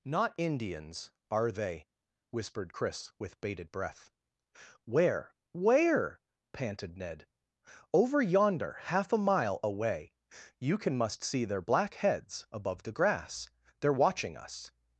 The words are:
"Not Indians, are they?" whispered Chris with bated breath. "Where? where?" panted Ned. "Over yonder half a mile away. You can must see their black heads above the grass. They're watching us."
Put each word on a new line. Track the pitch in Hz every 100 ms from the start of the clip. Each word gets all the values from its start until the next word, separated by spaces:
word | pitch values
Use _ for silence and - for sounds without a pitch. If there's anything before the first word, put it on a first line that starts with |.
"Not | 131 165 226
Indians, | - 170 143 107 78 78 87 - _ _
are | 107 117
they?" | 101 101 80 - _ _ _ _
whispered | 117 107 - 87
Chris | - 110 - - _
with | 95 -
bated | 107 95 85
breath. | 98 90 - - _ _ _ _ - - -
"Where? | - 127 175 90 - _ _
where?" | 170 196 262 339 294 82 - _ _ _
panted | - 120 98 92 87
Ned. | 90 78 - _ _ _ - - _
"Over | 165 247 285
yonder | 214 185 208 180 82
half | - - 180 196
a | 220
mile | 202 190 110 95
away. | 107 101 113 82 78 _ _ - - _
You | 127 190
can | 190 131
must | 110 -
see | - 131 110
their | 98
black | 90 135 202
heads | - 202 101 - - -
above | 107 98 92
the | -
grass. | 107 190 131 - - - _ _ _
They're | 143
watching | 131 160 185 95 65
us." | - - - _ _